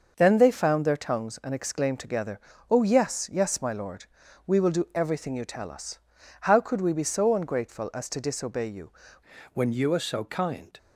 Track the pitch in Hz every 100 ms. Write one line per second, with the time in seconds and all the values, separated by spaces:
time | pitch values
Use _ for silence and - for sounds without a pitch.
0 | _ _ 175 214 247 - 160 151 151 147
1 | - 120 113 - 135 131 - - 139 127
2 | 110 117 110 101 - - _ 240 208 254
3 | 220 - - 175 190 - 123 104 98 95
4 | - _ - - - 196 185 170 170 165
5 | 160 156 143 127 117 - 95 71 - -
6 | _ _ - - - 220 - 220 180 160
7 | 147 - 214 214 175 131 117 - 107 123
8 | - 143 143 - 127 120 113 98 80 _
9 | - - _ - - - 123 120 139 170
10 | - 110 110 - 180 95 - - _